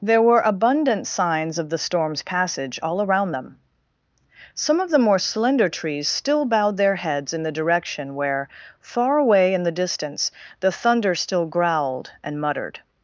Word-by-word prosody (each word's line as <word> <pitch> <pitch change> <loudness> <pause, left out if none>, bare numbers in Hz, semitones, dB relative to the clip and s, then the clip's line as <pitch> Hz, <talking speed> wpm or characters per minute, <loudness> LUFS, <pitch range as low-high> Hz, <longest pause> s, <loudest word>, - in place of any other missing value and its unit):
There 225 +2 +5
were 235 0 +6
abundant 230 +4 +2
signs 160 -3 -1
of 160 -2 -4
the 165 - -2
storm's 155 -2 -2
passage 180 -8 -3
all 165 +5 -2
around 195 -3 +1
them. 130 -3 -8 1.0
Some 305 +3 +1
of 370 -2 -3
the 295 -3 +5
more 210 -4 +5
slender 225 +2 +2
trees 150 -2 -4
still 295 - +1
bowed 210 -4 +1
their 195 -1 +3
heads 145 -4 -3
in 165 - -4
the 160 -1 -4
direction 155 -4 -1
where, 140 -1 -2 0.3
far 255 +4 0
away 195 -9 +5
in 180 - -1
the 170 0 -2
distance, 155 -5 -2 0.3
the 190 0 +2
thunder 230 -2 +1
still 175 0 -1
growled 155 -6 -1
and 150 +1 -6
muttered. 150 -1 -4
180 Hz, 165 wpm, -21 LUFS, 155-220 Hz, 1.0 s, were